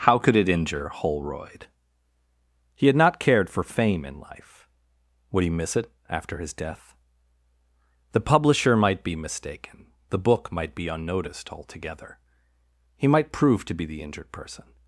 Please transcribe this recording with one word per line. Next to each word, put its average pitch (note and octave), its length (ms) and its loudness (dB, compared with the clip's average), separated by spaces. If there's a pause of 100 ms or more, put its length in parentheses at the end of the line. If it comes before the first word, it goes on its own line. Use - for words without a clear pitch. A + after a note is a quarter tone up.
How B2 120 6
could A#2+ 180 4
it G2 140 6
injure D2+ 400 -2
Holroyd? D2 760 -6 (1040)
He - 140 2
had C3+ 80 4
not E3 240 4
cared A2 320 2
for F#2 120 -2
fame G#2 400 0
in C#2 160 -14
life; - 480 -20 (640)
would F#2 120 2
he E2+ 80 0
miss E2 240 -4
it A#2 160 -2 (180)
after - 300 -6
his D#2+ 160 -10
death? - 400 -12 (1160)
The A#2 80 2
publisher D3 560 4
might G2+ 280 2
be F2 120 -4
mistaken; - 760 -12 (200)
the - 60 -2
book A2 360 0
might E2 200 -6
be E2+ 140 -8
unnoticed E2 640 -6
altogether; D#2 680 -16 (760)
he C#3 120 2
might D3+ 240 4
prove B2+ 320 4
to F#2 100 -6
be E2 100 -6
the D#2 160 -10
injured D2 300 -14
person. - 320 -16 (240)